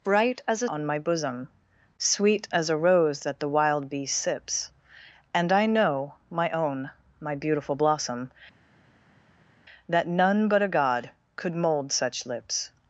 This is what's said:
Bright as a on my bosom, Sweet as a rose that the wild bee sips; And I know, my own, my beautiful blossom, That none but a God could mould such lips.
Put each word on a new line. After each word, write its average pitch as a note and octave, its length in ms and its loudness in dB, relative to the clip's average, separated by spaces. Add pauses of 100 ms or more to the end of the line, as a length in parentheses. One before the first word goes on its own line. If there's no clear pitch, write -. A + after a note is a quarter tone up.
Bright A3 440 2
as A3+ 160 -2
a A#3+ 60 -2
on D3+ 200 -4
my D3+ 140 -2
bosom, D3 480 -4 (500)
Sweet G#3+ 540 0
as E3 180 0
a D#3+ 60 2
rose D#3+ 460 4
that C#3 180 -6
the D3 80 -2
wild D3 420 2
bee C#3 160 -6
sips; - 640 -6 (640)
And F3 180 2
I G3+ 140 4
know, D#3+ 480 0 (160)
my E3+ 200 -2
own, C#3+ 420 -2 (280)
my D3 140 -6
beautiful D3 400 -2
blossom, C3+ 560 0 (1600)
That E3+ 220 0
none F#3+ 400 4
but G3+ 140 4
a G3 60 0
God C3 420 0 (260)
could F3+ 180 -6
mould D#3 380 0
such - 320 -4
lips. - 480 -8 (160)